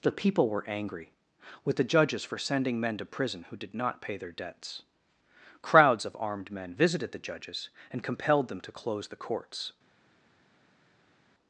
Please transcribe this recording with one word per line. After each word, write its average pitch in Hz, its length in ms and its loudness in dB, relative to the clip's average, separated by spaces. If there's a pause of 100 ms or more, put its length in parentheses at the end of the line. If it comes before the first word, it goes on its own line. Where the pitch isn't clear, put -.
The 143 100 4
people 180 380 2
were 104 180 -2
angry 101 460 -6 (500)
with 143 120 0
the 143 80 2
judges 156 400 4
for - 160 -8
sending 131 400 0
men 113 180 0
to 98 80 -6
prison 110 440 -6
who 113 80 -12
did 98 160 -12
not 117 280 -4
pay 104 160 -6
their 90 140 -10
debts. - 520 -12 (800)
Crowds 143 440 8
of 104 120 -8
armed 104 320 -6
men 95 240 -8
visited 151 380 2
the 95 80 -10
judges - 500 -10 (220)
and 123 120 -6
compelled 143 440 2
them 98 140 -8
to - 100 -14
close 104 380 -6
the - 60 -12
courts. - 580 -6 (1800)